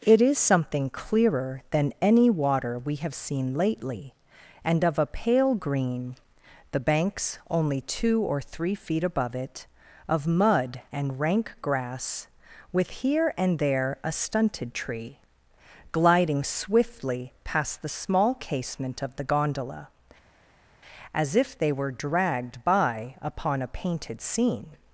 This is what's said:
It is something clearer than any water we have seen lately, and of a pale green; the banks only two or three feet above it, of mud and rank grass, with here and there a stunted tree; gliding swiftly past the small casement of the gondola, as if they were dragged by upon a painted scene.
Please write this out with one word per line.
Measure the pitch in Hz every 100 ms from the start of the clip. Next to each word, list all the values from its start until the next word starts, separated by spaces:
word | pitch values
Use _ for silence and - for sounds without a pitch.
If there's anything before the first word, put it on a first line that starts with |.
It | - 220
is | 247 285
something | - 180 156 147 135
clearer | - - 220 226 139 131 131 -
than | 156 143 -
any | 196 233 240
water | 180 139 135 123 120
we | 131
have | 147 156
seen | - - 143 131
lately, | 135 202 220 131 120 139 _ _ - - -
and | 160 165
of | 175 151
a |
pale | 147 - 233 254 269
green; | 226 147 139 127 123 123 127 _ _ - - -
the | 143
banks | 127 151 185 - - - -
only | 165 156 139
two | - - 226 226
or | 208 143
three | - - 170
feet | 202 - 160
above | 175 151 123
it, | 127 131 - - _ - - -
of | 160
mud | 151 170 214 170 127 123 -
and | 143 139 131
rank | 151 208 220 -
grass, | 147 135 123 131 - - - _ - - -
with | 180 180 -
here | 262 302 330 -
and | 185 165
there | 143 135 131 143
a | 156
stunted | - - 220 220 - 120
tree; | - - 113 117 139 _ _ _ _ - - -
gliding | 160 170 175 170 143
swiftly | 139 - - 220 233 - 131 123 123 _
past | - 160 143 -
the | 147
small | - - 190 214
casement | 262 - 139 127 - 131 127
of | 139 -
the |
gondola, | 139 147 147 139 127 151 143 _ _ - _ _ _ _ _ _ - - -
as | - 147 185
if | 262 -
they | 151
were | 135 139
dragged | 123 147 170 190 127 123 120
by | 175 196 147 113 120 -
upon | 147 - 156 139
a | 127
painted | - 180 170 - 113
scene. | - - 240 117 156 - _